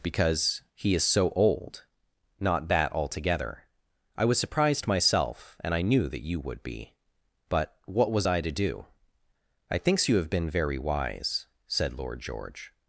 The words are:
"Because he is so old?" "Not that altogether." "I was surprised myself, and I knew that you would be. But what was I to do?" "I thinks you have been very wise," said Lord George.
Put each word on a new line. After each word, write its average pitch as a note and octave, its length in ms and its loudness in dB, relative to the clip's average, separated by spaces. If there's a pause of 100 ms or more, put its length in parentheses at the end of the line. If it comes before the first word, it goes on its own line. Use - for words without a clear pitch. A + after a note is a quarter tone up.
"Because E2 600 0 (100)
he G2+ 220 2
is D#2+ 80 0
so F#2+ 280 2
old?" - 540 0 (540)
"Not E2+ 300 0
that D#2+ 220 2
altogether." D2+ 760 -2 (500)
"I A2 80 2
was A#2+ 140 2
surprised - 480 0
myself, F2 760 0
and E2 100 0
I E2+ 80 2
knew G#2 260 4
that B1+ 160 -6
you E2 160 -4
would C2+ 240 -8
be. A1+ 320 -10 (540)
But D#2 360 0
what G#2+ 260 0
was G#2 160 2
I F2 160 2
to D#2+ 100 -2
do?" C#2+ 340 -2 (840)
"I F#2 80 -2
thinks F#3 300 2
you B2 80 4
have E2 140 2
been E2 200 0
very D2+ 280 0
wise," C2+ 720 -4 (200)
said C#2 260 -2
Lord B1 260 -8
George. - 540 -10 (160)